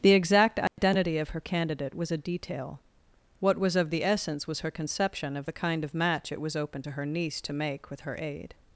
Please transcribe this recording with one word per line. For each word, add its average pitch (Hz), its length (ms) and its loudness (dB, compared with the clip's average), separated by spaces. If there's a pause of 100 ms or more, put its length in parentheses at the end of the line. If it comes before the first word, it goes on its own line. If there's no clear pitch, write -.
The 196 120 8
exact 202 460 6
identity 190 600 2
of 151 100 -4
her 160 120 -6
candidate 156 520 -2
was 165 180 -4
a 165 60 0
detail; 151 640 -6 (600)
what 190 200 4
was 180 160 2
of 170 160 4
the 165 120 0
essence 170 440 0
was 156 140 -6
her 160 100 -4
conception 151 680 -2
of 143 100 -6
the 165 60 -4
kind 165 320 -2
of 147 100 -6
match 165 380 0
it - 80 -4
was 151 160 -4
open 143 280 -4
to 156 100 -8
her 143 140 -4
niece 156 360 -2
to - 120 -6
make 147 360 -4
with - 120 -10
her 135 140 -6
aid. - 380 -8 (220)